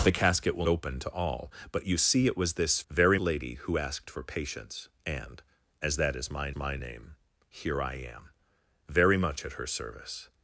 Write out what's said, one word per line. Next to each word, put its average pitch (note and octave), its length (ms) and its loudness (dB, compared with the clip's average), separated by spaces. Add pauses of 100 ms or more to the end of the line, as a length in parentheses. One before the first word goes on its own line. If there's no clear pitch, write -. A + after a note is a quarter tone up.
The F#2+ 80 8
casket F#2 440 2
will E2+ 120 -2
open C#2+ 320 0
to - 100 -6
all, F2 400 -2 (220)
but - 140 -4
you F2+ 100 2
see B2+ 300 4
it A#2 100 2
was F2 180 0
this - 340 0
very F2+ 300 6
lady D#2 400 0
who E2 220 -2
asked C#2+ 340 -6
for C2 140 -8
patience, - 640 -8 (160)
and, C2+ 360 -8 (400)
as D2+ 140 0
that C#2+ 220 2
is - 120 -6
my C#2+ 260 -4
my C#2 220 -4
name, A#1+ 400 -12 (320)
here C#2+ 320 -4
I C2+ 140 -4
am, B1 360 -12 (560)
very F2 300 6
much D#2+ 300 0
at C#2+ 80 -8
her B1 120 -8
service.' - 600 -10 (160)